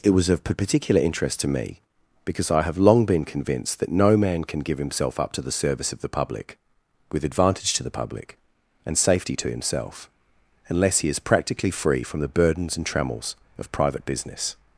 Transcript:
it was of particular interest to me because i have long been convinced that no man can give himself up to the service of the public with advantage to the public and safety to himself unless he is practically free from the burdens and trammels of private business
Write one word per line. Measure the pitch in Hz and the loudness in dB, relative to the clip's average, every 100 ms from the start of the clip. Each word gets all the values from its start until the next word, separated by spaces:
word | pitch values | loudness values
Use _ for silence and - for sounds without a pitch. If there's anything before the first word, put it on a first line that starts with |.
it | 101 | 4
was | 92 87 | 4 4
of | 87 | 0
particular | - 104 98 151 - 95 | 0 -4 0 0 4 4
interest | 78 - 67 - | 4 0 -4 -2
to | 71 | -2
me | 67 52 - _ _ _ _ | -2 -4 -12 _ _ _ _
because | - 85 92 | -8 -4 2
i | 80 | 2
have | 80 85 | 2 6
long | 101 117 | 6 8
been | 107 87 | 6 2
convinced | 73 71 69 64 - - | 0 -6 -2 -4 -4 -6
that | - | -2
no | 87 101 107 | 4 6 6
man | 98 85 | 4 0
can | 78 78 | -4 -6
give | 71 71 | -4 -4
himself | 71 - 65 - | -4 -4 -4 -2
up | 69 | -6
to | - | -6
the | 64 | -6
service | - 73 65 - | -2 -2 -2 -6
of | - | -8
the | - | -6
public | 69 67 53 - - _ _ _ _ _ | -4 -4 -6 -12 -18 _ _ _ _ _
with | 76 | -4
advantage | 73 80 92 95 - | -2 2 2 2 -4
to | - | -4
the | 62 | -6
public | - 58 50 50 - _ _ _ _ | -8 -8 -10 -14 -20 _ _ _ _
and | - 78 | -4 0
safety | - 92 - | 2 2 0
to | 67 64 | -6 -6
himself | 60 - 71 50 - - _ _ _ _ _ _ | -6 -4 -6 -6 -14 -20 _ _ _ _ _ _
unless | 85 95 - | 2 4 2
he | 78 | 0
is | 69 | -4
practically | - 101 - - 101 | 2 2 2 -2 -2
free | - 80 65 | 0 0 0
from | 60 78 | -2 -4
the | 69 | -2
burdens | 85 85 80 87 - | 4 4 2 -4 -4
and | 80 | -4
trammels | 76 65 57 - - _ - | -2 -2 -6 -10 -12 _ -14
of | - | -10
private | - 71 65 | 0 0 0
business | - 67 - - - - _ | -6 -6 -8 -8 -10 -10 _